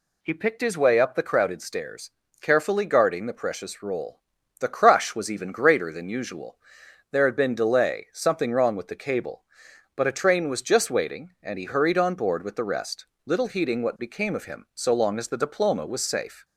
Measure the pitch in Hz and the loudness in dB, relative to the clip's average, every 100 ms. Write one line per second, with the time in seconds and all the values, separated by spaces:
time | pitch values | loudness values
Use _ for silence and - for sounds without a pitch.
0 | _ _ - 165 220 220 240 165 135 117 | _ _ -8 -4 -4 -2 -4 4 6 6
1 | 131 - - 127 95 87 - 92 73 53 | 4 0 0 2 2 -2 -8 -8 -8 -14
2 | - _ _ _ - 151 151 202 190 139 | -20 _ _ _ 2 2 2 -4 2 4
3 | 104 87 113 - 95 - 95 - 101 90 | 4 0 -8 -6 -8 -6 -12 -10 -8 -6
4 | 64 _ _ _ _ _ 127 - 226 180 | -8 _ _ _ _ _ -8 6 6 6
5 | - 113 104 104 92 104 147 147 85 80 | 2 -6 -6 -6 -8 2 4 4 0 -8
6 | 87 120 110 85 60 _ _ - - - | -8 -8 -8 -10 -14 _ _ -20 -20 -20
7 | _ 139 139 123 135 113 113 127 98 58 | _ 2 2 2 0 2 2 4 2 -2
8 | - - 165 160 123 120 123 98 - - | -12 -2 -2 0 0 2 2 0 -8 -10
9 | - 127 71 - _ _ - - _ - | -4 -4 -4 -12 _ _ -20 -20 _ -2
10 | 135 - 190 180 160 123 - 220 - 117 | -2 2 2 2 0 -6 2 2 2 -2
11 | 78 87 170 _ - 98 92 135 156 175 | -2 -8 -14 _ -10 -8 -4 0 2 2
12 | 180 180 104 85 98 - 107 73 - - | 0 0 -2 -2 -4 -6 -4 -4 -6 -12
13 | _ _ - 185 247 190 139 120 117 - | _ _ -4 -2 -2 -2 -2 0 -2 -4
14 | 120 - 208 123 - 64 _ - - 120 | -12 -6 -4 -4 -8 -16 _ -4 0 2
15 | 107 107 117 123 - - 208 110 76 127 | 2 0 -6 -4 -4 0 0 0 -4 -6
16 | - - - - _ | -4 -4 -6 -14 _